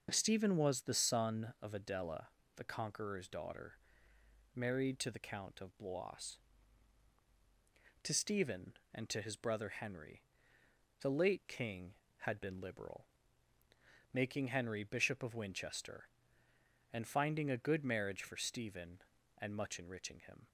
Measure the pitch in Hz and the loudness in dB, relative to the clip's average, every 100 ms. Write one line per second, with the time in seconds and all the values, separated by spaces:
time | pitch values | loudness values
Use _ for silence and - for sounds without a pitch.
0 | - - - 220 214 175 147 127 - 143 | 2 2 4 6 6 8 6 4 2 4
1 | - 117 113 110 110 - 107 104 107 95 | 6 6 4 2 -4 -6 -6 -4 -2 -2
2 | 85 78 - _ _ - 123 - 110 - | 0 -4 -8 _ _ -12 -6 -2 -2 -2
3 | 107 98 90 87 87 - - - - - | -4 -4 -6 -6 -6 -8 -10 -16 -20 -20
4 | - - - - - 123 120 131 135 131 | -20 -20 -20 -20 -12 -2 2 4 2 2
5 | 123 104 - 104 98 - 92 - 101 90 | -4 -4 -6 -6 -6 -10 -12 -8 -6 -4
6 | 50 - - - - - - - - _ | -6 -8 -10 -12 -20 -20 -20 -20 -20 _
7 | _ _ _ _ _ _ _ - - - | _ _ _ _ _ _ _ -20 -20 -10
8 | - 151 - 208 151 92 95 - _ - | 0 0 4 4 4 0 -6 -16 _ -8
9 | 113 113 107 104 120 110 104 - 110 90 | -2 -2 -2 -2 0 0 -2 -4 -6 -6
10 | 76 - _ _ _ - - _ _ _ | -12 -16 _ _ _ -20 -20 _ _ _
11 | 139 139 185 - - - 117 92 90 - | 0 4 4 4 -4 -4 -4 -4 -10 -14
12 | _ _ - 107 98 95 95 - 50 - | _ _ -2 -2 -4 -6 -8 -8 -10 -12
13 | - _ _ _ _ _ _ - - - | -16 _ _ _ _ _ _ -20 -20 -20
14 | _ 131 127 143 127 131 117 107 104 123 | _ 2 2 2 0 2 0 -2 -2 2
15 | - 131 127 113 101 90 - - - - | 2 2 -2 -2 -4 -4 -4 -6 -8 -12
16 | - _ _ _ _ _ _ _ _ 117 | -16 _ _ _ _ _ _ _ _ -4
17 | 113 147 147 156 147 127 - 156 135 113 | 0 2 2 2 2 2 4 4 4 2
18 | 101 95 - - - 127 110 90 87 87 | 2 -2 -8 -4 -4 -2 -4 -6 -10 -12
19 | - _ _ - 107 104 101 - 87 92 | -18 _ _ -6 -4 -2 -2 -4 -8 -8
20 | - 90 - - 120 | -8 -10 -16 -18 -18